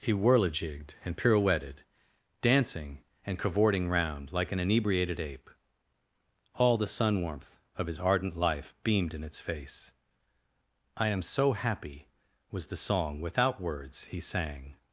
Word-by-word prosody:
He 115 - +1
whirligigged 85 - +2
and 85 -1 -4
pirouetted, 95 - +3 0.6
dancing 85 - +2 0.2
and 95 -2 -4
cavorting 100 -2 +3
round 80 -5 -1
like 90 0 -1
an 95 - -1
inebriated 90 -3 +2
ape. 75 -5 -7 1.1
All 125 -1 +5
the 110 -2 0
sun 105 -3 +1
warmth 80 -5 -8 0.2
of - - -2
his 85 -1 -6
ardent 95 0 +1
life 85 -4 -1
beamed 95 -7 +2
in 80 -1 -7
its 80 - -10
face. 75 -7 -7 1.1
I 110 -1 +2
am 100 -3 0
so 135 +11 +2
happy, 95 - -4 0.4
was - - -7
the - - -7
song 80 -7 -1
without 125 +6 +1
words 70 -7 -5
he - - -8
sang. 70 -5 -5
90 Hz, 140 wpm, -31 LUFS, 75-105 Hz, 1.1 s, All